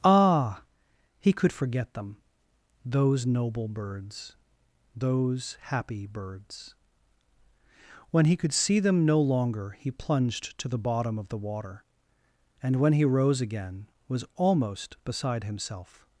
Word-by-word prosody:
Ah! 180 Hz, -, +6 dB, 0.6 s
he 200 Hz, -, +5 dB
could 185 Hz, -1 st, +2 dB
forget 125 Hz, -3 st, -3 dB
them, 100 Hz, +1 st, -11 dB, 0.7 s
those 135 Hz, 0 st, +2 dB
noble 120 Hz, -2 st, -1 dB
birds, 100 Hz, -1 st, -10 dB, 0.6 s
those 130 Hz, 0 st, -1 dB
happy 115 Hz, -6 st, -5 dB
birds! 100 Hz, -1 st, -13 dB, 1.4 s
When 165 Hz, -1 st, +5 dB
he 170 Hz, +3 st, +6 dB
could 165 Hz, -4 st, -2 dB
see 205 Hz, +7 st, +4 dB
them 190 Hz, -5 st, +4 dB
no 155 Hz, 0 st, +5 dB
longer 120 Hz, -7 st, -1 dB
he 140 Hz, -2 st, -5 dB
plunged 125 Hz, -4 st, -2 dB
to -, -, -5 dB
the 125 Hz, -1 st, -3 dB
bottom 115 Hz, -1 st, -2 dB
of 100 Hz, -2 st, -11 dB
the 115 Hz, -, -6 dB
water, 105 Hz, -1 st, -9 dB, 0.8 s
and 130 Hz, 0 st, +1 dB
when 150 Hz, +3 st, +5 dB
he 150 Hz, 0 st, +4 dB
rose 135 Hz, 0 st, +3 dB
again 105 Hz, -4 st, -7 dB, 0.2 s
was 125 Hz, -2 st, -4 dB
almost 145 Hz, -, 0 dB
beside 125 Hz, -2 st, -3 dB
himself. 105 Hz, -2 st, -9 dB
125 Hz, 130 wpm, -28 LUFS, 105-140 Hz, 1.4 s, Ah